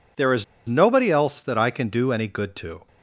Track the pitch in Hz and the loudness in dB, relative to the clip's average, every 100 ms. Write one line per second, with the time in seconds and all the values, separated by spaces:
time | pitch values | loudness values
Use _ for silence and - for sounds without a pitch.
0 | _ - 131 123 101 _ - 123 208 262 | _ -2 0 0 -2 _ -4 4 4 4
1 | 240 151 147 - - 113 117 123 117 117 | 2 2 0 -4 -4 0 0 0 -4 0
2 | 131 113 110 - 101 - 82 82 - _ | 0 -2 -4 -6 -8 -8 -12 -14 -20 _